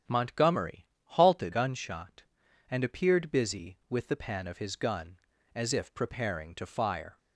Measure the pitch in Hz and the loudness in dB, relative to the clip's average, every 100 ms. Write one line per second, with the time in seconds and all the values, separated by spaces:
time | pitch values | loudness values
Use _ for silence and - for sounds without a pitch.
0 | - 120 123 - 156 170 85 - _ _ | -2 -2 -2 4 4 4 -4 -10 _ _
1 | _ - 180 180 90 113 131 127 - 82 | _ 8 8 8 -2 0 -2 -4 -8 -10
2 | - - _ _ _ _ _ 127 127 - | -12 -20 _ _ _ _ _ -2 -2 0
3 | 185 180 165 135 113 104 85 - _ 123 | 4 4 2 0 0 -4 -12 -18 _ -4
4 | - 147 - 98 90 90 104 - 120 95 | -2 -6 -4 -6 -6 -8 -8 -4 -4 -4
5 | 85 90 _ _ _ 117 117 123 - - | -8 -18 _ _ _ -6 -2 -2 -4 -6
6 | 120 - 110 85 80 - 92 - 107 87 | -6 -2 -4 -4 -8 -12 -8 -2 -2 -2
7 | 80 - _ | -8 -18 _